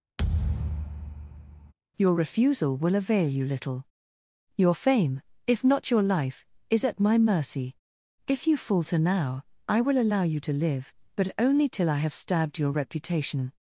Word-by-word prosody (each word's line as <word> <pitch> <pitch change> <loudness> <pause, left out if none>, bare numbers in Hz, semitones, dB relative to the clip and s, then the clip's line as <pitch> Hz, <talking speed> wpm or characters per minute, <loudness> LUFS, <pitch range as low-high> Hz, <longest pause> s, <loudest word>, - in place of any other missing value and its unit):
Your 190 -3 +4
refusal 170 - +1
will 170 +7 +1
avail 200 -5 +1
you 135 -1 -2
little. 130 -1 -5 0.7
Your 175 -2 +4
fame, 170 - +1 0.3
if 245 -1 +2
not 275 +1 +3
your 230 -4 +4
life, 160 -10 -1 0.2
is 225 -1 +3
at 250 -5 -1
my 210 +3 +4
mercy. 150 - +1 0.5
If 275 +3 -2
you 315 -2 +4
falter 175 - 0
now, 155 -6 0 0.2
I 215 - +3
will 270 +3 +2
allow 210 -5 +2
you 155 -3 -1
to 150 - -3
live, 140 -3 -2 0.2
but 190 -1 -1
only 280 +4 +3
till 180 -8 0
I 145 -1 0
have 155 0 -2
stabbed 160 -3 -1
your 145 -2 +1
reputation.' 145 -2 -3
175 Hz, 150 wpm, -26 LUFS, 145-220 Hz, 0.7 s, Your